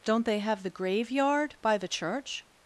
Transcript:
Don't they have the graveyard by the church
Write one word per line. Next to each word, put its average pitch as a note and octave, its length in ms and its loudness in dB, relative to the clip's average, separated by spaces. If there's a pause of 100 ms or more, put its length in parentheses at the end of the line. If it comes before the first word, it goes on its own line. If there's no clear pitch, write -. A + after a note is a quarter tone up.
Don't A3+ 240 2
they G#3+ 140 2
have G#3 240 0
the F#3 80 -4
graveyard C4 880 0
by A3 160 4
the F#3 120 -4
church - 580 -6 (180)